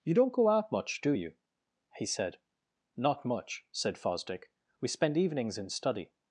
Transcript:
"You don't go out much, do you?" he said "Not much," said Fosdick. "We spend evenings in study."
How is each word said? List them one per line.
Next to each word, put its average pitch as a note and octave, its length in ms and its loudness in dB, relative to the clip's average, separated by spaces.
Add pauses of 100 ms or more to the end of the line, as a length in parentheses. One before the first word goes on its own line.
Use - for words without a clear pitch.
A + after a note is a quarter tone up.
"You D#3+ 100 0
don't B3+ 200 6
go A3+ 160 6
out G#3+ 220 2
much, - 320 -2
do C#3+ 120 2
you?" E2+ 220 -2 (640)
he A#2 100 -6
said F#2+ 320 -4 (580)
"Not C#3 300 0
much," A#2+ 460 -4
said G2 260 -2
Fosdick. - 540 -4 (280)
"We C3 80 -4
spend D3+ 300 0
evenings D3 400 0
in G2 120 -8
study." G#2+ 420 -4 (200)